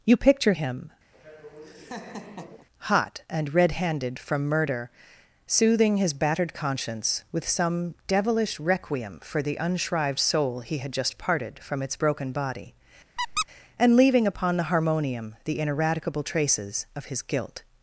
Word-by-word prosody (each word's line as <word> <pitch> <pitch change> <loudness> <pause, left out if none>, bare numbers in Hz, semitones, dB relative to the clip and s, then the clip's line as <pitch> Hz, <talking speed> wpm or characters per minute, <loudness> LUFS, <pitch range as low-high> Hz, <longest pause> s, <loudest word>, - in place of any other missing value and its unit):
You 240 +2 +7
picture 270 -4 +5
him, 155 -3 -5 1.9
hot - - 0
and 155 -3 -4
red 175 -1 +5
handed 150 -7 -3
from 145 -1 -2
murder, 140 -6 -1 0.6
soothing 225 -2 +5
his 190 -6 +1
battered 155 +4 0
conscience 130 -7 -2
with 165 - -4
some 175 -1 0
devilish 215 0 +1
Requiem 150 - -2
for 150 - -3
the 145 0 -4
unshrived 165 -5 -1
soul 135 -6 +2
he 125 +6 -5
had 140 0 -8
just 130 -1 -2
parted - - -2
from 140 -2 -6
its 135 0 -4
broken 145 -4 -1
body, 135 -2 -6 1.0
and 240 -1 +6
leaving 255 -3 +7
upon 180 -2 0
the 170 - 0
harmonium 155 -9 -1
the 155 0 -3
ineradicable 155 +1 -1
traces 130 -10 0
of - - -10
his - - -4
guilt. - - -5
155 Hz, 135 wpm, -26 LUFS, 140-180 Hz, 1.9 s, You